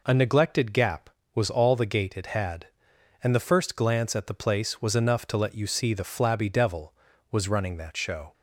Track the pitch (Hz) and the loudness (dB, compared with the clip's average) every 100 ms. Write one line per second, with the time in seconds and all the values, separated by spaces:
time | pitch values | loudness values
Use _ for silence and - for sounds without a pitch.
0 | - 131 123 139 160 - 117 113 113 80 | 4 4 6 4 4 2 0 2 2 -2
1 | - _ _ - 101 120 120 123 107 107 | -12 _ _ -2 0 4 4 4 0 0
2 | 95 - - 110 95 82 - _ _ _ | -2 -6 -6 -4 -4 -8 -14 _ _ _
3 | _ _ 127 120 - 180 - - 113 117 | _ _ 0 0 2 2 2 -2 0 0
4 | 117 110 - - - 104 110 - 113 117 | -2 -4 -6 -4 0 0 -2 -4 0 2
5 | 117 120 - 107 104 107 101 - 120 101 | 2 0 -2 -2 -2 -2 -4 -2 -2 -2
6 | 92 - 120 113 104 123 117 87 76 _ | -6 -2 0 0 0 0 0 -2 -12 _
7 | _ _ _ 110 95 104 92 85 80 - | _ _ _ -4 0 -2 -2 -8 -10 -8
8 | - 80 78 _ | -6 -8 -10 _